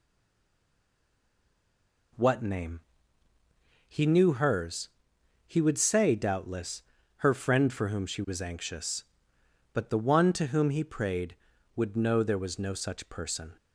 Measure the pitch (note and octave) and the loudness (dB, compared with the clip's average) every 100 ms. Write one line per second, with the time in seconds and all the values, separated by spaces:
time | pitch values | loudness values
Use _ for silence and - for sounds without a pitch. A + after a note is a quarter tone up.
0 | _ _ _ _ _ _ _ _ _ _ | _ _ _ _ _ _ _ _ _ _
1 | _ _ _ _ _ _ _ _ _ _ | _ _ _ _ _ _ _ _ _ _
2 | _ - B2 A#2 A2 F#2 E2 E2+ _ _ | _ 2 2 2 -2 -4 -6 -10 _ _
3 | _ _ _ _ _ _ _ _ _ - | _ _ _ _ _ _ _ _ _ -2
4 | D3+ E3 F#3 B2 D3 G2 E2+ - - _ | 4 6 4 4 2 0 -4 -10 -12 _
5 | _ _ _ _ _ E3+ D#3 C#3 - G#3+ | _ _ _ _ _ 0 0 2 2 4
6 | G3+ G#2+ G#2 F#2+ F#2 F#2 E2+ - _ _ | 4 2 0 -2 -4 -8 -8 -14 _ _
7 | _ _ C#3+ B2+ - C3 C#3 - G#2 G#2 | _ _ 2 2 2 4 4 0 -2 -2
8 | F#2+ - G2 F2+ F2+ F2 - E2 - - | -4 -6 -6 -6 -6 -8 -10 -8 -8 -8
9 | _ _ _ _ _ _ _ - G#2+ A2 | _ _ _ _ _ _ _ -6 -2 -2
10 | A2+ D3+ F3+ F3 D3 D3+ D3+ C#3+ D3+ - | 2 4 4 2 0 2 0 0 -6 -4
11 | G2+ F2+ F2 - _ _ _ - A2 G#2 | -2 -2 -4 -10 _ _ _ -4 -2 0
12 | A2+ A2+ A2 G2+ F#2 - G2 F#2+ - F2+ | 2 2 2 0 -2 -4 -6 -4 -6 -8
13 | - - E2 - D#2+ - _ | -12 -10 -8 -8 -10 -18 _